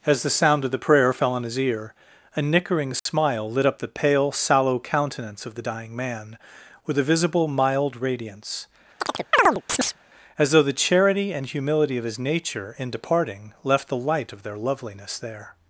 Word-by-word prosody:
As 145 -5 +2
the - - 0
sound 150 -4 +4
of 130 - -2
the 130 - -2
prayer 135 -3 +5
fell 125 0 0
on 125 -1 -3
his 120 +2 -6
ear, 115 -5 -2 0.4
a 155 - 0
nickering 155 -3 +1
smile 125 -6 -1
lit 135 +4 +1
up 135 - +1
the - - -6
pale, 145 -1 +2
sallow 130 -2 +3
countenance 125 -7 -4
of 120 -3 -12
the 120 - -8
dying 115 0 -8
man 115 -3 -7 0.5
with 150 -2 -2
a - - +4
visible 165 +2 +2
mild 135 -1 0
radiance, 115 -5 -6 1.7
as 150 -1 +3
though 155 -1 +8
the 140 -1 -1
charity 195 +2 +3
and 135 -4 -5
humility 145 +1 0
of 120 - -4
his 115 0 -6
nature, 145 -7 -3
in 130 -2 -6
departing, 115 -5 -3
left 135 0 +2
the 135 - -3
light 145 0 -2
of 100 - -18
their 105 0 -10
loveliness 115 -5 -6
there. 110 -3 -13
135 Hz, 175 wpm, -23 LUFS, 115-150 Hz, 1.7 s, though